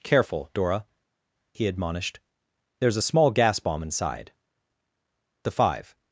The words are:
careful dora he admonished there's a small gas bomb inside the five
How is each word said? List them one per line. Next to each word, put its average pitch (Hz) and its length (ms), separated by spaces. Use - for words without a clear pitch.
careful 90 520
dora 95 320
he 110 140
admonished 90 540
there's 120 160
a 107 80
small 156 300
gas 113 300
bomb 80 220
inside 69 500
the 113 60
five 92 460